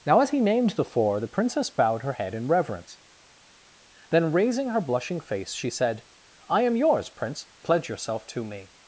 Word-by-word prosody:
Now - - +7
as 275 0 +3
he 290 - +2
named 225 0 +4
the 150 -5 -1
four 105 -3 +1
the 115 - -5
princess 245 - -1
bowed 115 0 +2
her 140 +2 -3
head 110 -4 -6
in 115 +3 -5
reverence. 145 - 0 1.1
Then 165 -1 +4
raising 245 +9 +2
her 230 0 +1
blushing 165 - -2
face 95 - -6
she - - -3
said, - - -1 0.4
"I - - +3
am 240 -1 +2
yours, 310 +4 +3
Prince. - - -8
Pledge 165 0 +1
yourself 110 -1 -5
to 120 -2 -6
me." 100 -3 -13
165 Hz, 190 wpm, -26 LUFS, -, 1.1 s, Now